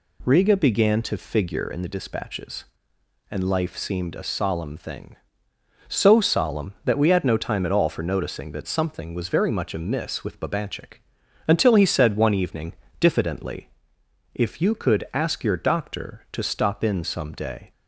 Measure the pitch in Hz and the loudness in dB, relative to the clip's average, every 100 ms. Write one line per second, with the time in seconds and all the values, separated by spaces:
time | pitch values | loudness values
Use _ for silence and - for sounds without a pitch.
0 | _ _ 123 143 196 190 139 110 107 110 | _ _ 2 4 4 4 4 4 4 2
1 | - 101 - 110 87 78 50 85 90 95 | 0 -6 0 0 0 -2 -4 -4 -4 -6
2 | - - - - - - - _ _ _ | -6 -8 -8 -12 -12 -14 -16 _ _ _
3 | _ _ _ 98 92 92 92 - - 92 | _ _ _ -4 0 0 -2 -4 -6 -4
4 | 87 - - - 98 87 78 76 - 65 | -4 -6 -8 -4 -2 -2 -4 -10 -10 -12
5 | 50 - _ _ _ _ _ _ - - | -14 -20 _ _ _ _ _ _ -8 4
6 | 190 226 196 - 80 73 78 - - 120 | 6 6 4 0 0 -4 -6 -4 -2 2
7 | 151 180 139 113 - 104 87 101 80 - | 4 4 2 0 0 0 2 2 0 -2
8 | 85 95 82 - 73 76 - - 160 - | -2 -2 -2 -8 -8 -8 -6 -4 -4 -6
9 | 80 85 87 160 202 101 85 92 82 123 | -8 -6 -2 0 0 -2 -4 -6 -4 -4
10 | - - 104 - 76 101 104 - - - | -4 -8 -8 -8 -6 -4 -6 -10 -14 -20
11 | _ _ _ _ - 165 254 220 190 - | _ _ _ _ 2 4 6 6 4 4
12 | 120 101 110 98 90 78 80 - - - | 4 4 2 2 -2 -4 -8 -10 -20 2
13 | 170 120 87 73 67 55 - _ _ _ | 2 4 -2 -4 -8 -10 -14 _ _ _
14 | _ _ _ - 117 - 190 220 - 104 | _ _ _ -2 -2 2 -2 0 2 2
15 | - 139 160 - 113 90 - 165 - - | 0 -4 -2 -2 -2 0 0 0 -4 -10
16 | - - _ - - - 107 101 110 95 | -10 -12 _ -6 -6 0 -2 0 0 0
17 | 82 - 76 - 69 57 - _ | -4 -6 -8 -6 -8 -8 -14 _